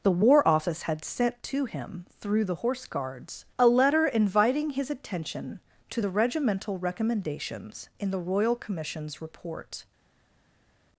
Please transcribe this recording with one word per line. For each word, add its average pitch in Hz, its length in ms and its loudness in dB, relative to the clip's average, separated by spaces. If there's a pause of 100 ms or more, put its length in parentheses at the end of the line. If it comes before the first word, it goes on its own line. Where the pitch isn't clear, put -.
The 185 220 4
War 277 240 8
Office 156 360 2
had 156 200 -4
sent - 400 -4
to 277 220 -4
him, 170 400 -8 (100)
through 214 300 0
the 175 180 -4
Horse 240 220 -2
Guards, 131 580 -8 (140)
a 247 100 8
letter 277 380 6
inviting 233 640 4
his 269 200 -4
attention 165 720 -6 (300)
to - 100 -2
the 202 120 0
regimental 208 680 0
recommendations 175 1200 -4
in 196 140 -2
the 190 80 -2
Royal 202 340 0
Commission's 160 680 -6
Report. - 680 -12 (1120)